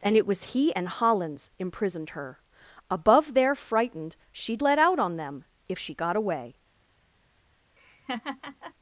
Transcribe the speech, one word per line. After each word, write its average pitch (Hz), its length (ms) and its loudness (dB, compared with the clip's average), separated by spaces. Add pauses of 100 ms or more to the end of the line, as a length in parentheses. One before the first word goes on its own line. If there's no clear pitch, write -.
and 208 120 2
it 214 120 6
was 196 180 -2
he 285 300 0
and 180 120 -4
Hollins 180 720 -2
imprisoned 180 520 -6
her 135 280 -12 (500)
above 233 440 6
there 262 220 4
frightened 220 600 -2 (160)
she'd 226 300 -6
let 285 180 4
out 339 200 4
on 175 180 0
them 143 280 -10 (240)
if 185 100 -6
she - 160 -10
got 170 240 -2
away." 156 420 -4 (2250)